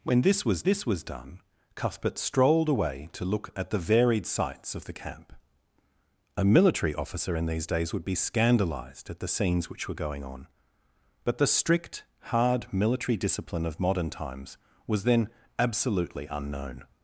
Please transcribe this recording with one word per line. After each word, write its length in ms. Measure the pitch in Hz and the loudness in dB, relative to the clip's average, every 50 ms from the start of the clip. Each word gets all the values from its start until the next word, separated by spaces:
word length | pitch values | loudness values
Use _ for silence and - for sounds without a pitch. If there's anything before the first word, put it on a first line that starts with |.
| _ | _
When 200 | - 127 123 131 | 4 4 4 6
this 200 | 185 196 - - | 4 2 4 2
was 200 | 117 95 82 - | 0 0 2 2
this 200 | 185 202 202 - | 0 0 0 0
was 200 | 120 101 82 - | -2 -2 -2 -2
done, 380 | - 73 62 62 67 85 - _ _ _ _ _ _ _ | -8 -10 -10 -10 -14 -16 -18 _ _ _ _ _ _ _
Cuthbert 420 | - - 107 - - - 107 - | -4 -4 -4 -4 0 -4 -2 -2
strolled 500 | - - - - 135 127 139 160 165 156 | -2 -8 -2 2 4 6 6 6 4 4
away 440 | 147 143 110 92 73 65 69 76 82 - | 2 2 2 2 0 -2 -6 -10 -12 -8
to 120 | - 92 | -6 -2
look 260 | 90 104 107 - - _ | -2 -2 -2 -2 -6 _
at 140 | - 92 - | -8 -4 -2
the 80 | - | -2
varied 480 | 95 85 85 107 117 123 123 117 110 87 | -4 2 4 4 6 6 4 2 0 -2
sights 500 | - - - 92 67 - - - - - | -4 -2 -2 -2 -2 -4 -10 -12 -10 -10
of 100 | 87 - | -10 -10
the 80 | - - | -10 -12
camp. 400 | - - - - 78 80 - - - _ _ _ _ _ _ _ _ _ _ _ _ _ _ _ _ _ _ _ | -10 -10 -10 -10 -12 -16 -20 -20 -20 _ _ _ _ _ _ _ _ _ _ _ _ _ _ _ _ _ _ _
A 100 | - 95 | 2 4
military 500 | 98 107 160 202 190 - - - 80 73 | 6 6 8 6 6 4 2 -2 -2 -2
officer 400 | 76 73 - - 87 - - 85 | -2 -6 -6 -6 -6 -4 -2 -2
in 100 | 82 82 | 0 0
these 220 | 82 82 82 80 | 0 -2 -2 -2
days 260 | - 87 82 85 80 - | -2 -2 -2 -2 -2 -4
would 120 | 92 80 | -6 -4
be 100 | - 95 | -4 -4
scandalized 960 | - - - - 113 113 120 123 110 98 85 76 65 - 76 - - - - | -2 -4 -2 0 2 4 4 4 4 2 0 -2 -6 -8 -12 -16 -16 -12 -12
at 100 | 90 _ | -8 _
the 80 | - 92 | -6 -6
scenes 400 | - - 107 90 87 87 85 - | -2 0 2 2 2 2 0 -4
which 180 | - - - | -8 -10 -8
were 200 | - 85 - 85 | -8 -6 -4 -4
going 180 | 73 73 71 69 | -4 -4 -6 -8
on, 240 | 67 65 67 67 _ _ _ _ _ _ _ _ _ _ _ _ _ _ _ _ | -10 -10 -12 -14 _ _ _ _ _ _ _ _ _ _ _ _ _ _ _ _
but 100 | 123 117 | -4 2
the 100 | - 147 | 2 2
strict, 580 | - - - - - 170 170 170 - - - - _ _ _ - - - | 2 2 0 2 2 2 0 0 -8 -16 -16 -16 _ _ _ -8 -2 2
hard 340 | 117 120 123 123 123 - - | 2 4 4 2 0 -2 -2
military 460 | - 95 104 110 123 123 - - 117 92 | 0 2 2 2 0 0 0 -2 0 0
discipline 480 | 107 95 - - 85 - - 82 82 | 0 -2 -2 -4 -6 -4 -4 -2 -2
of 140 | 82 76 - | -2 -2 0
modern 280 | 90 90 95 92 82 78 | 0 2 2 0 -2 -4
times 480 | - - 78 67 65 67 67 - - _ _ _ _ _ _ | -4 -6 -8 -8 -8 -10 -12 -14 -16 _ _ _ _ _ _
was 180 | - 107 101 98 | -2 -2 0 4
then 240 | 123 120 117 110 107 _ _ _ _ _ - | 4 4 4 4 0 _ _ _ _ _ -2
absolutely 680 | 123 123 107 - - 131 104 92 87 - - 71 73 73 | -2 0 0 -2 -2 0 0 0 0 -2 -4 -8 -8 -6
unknown. 560 | 71 73 71 71 71 69 69 67 64 65 - _ _ _ | -6 -6 -4 -4 -6 -6 -6 -8 -10 -12 -16 _ _ _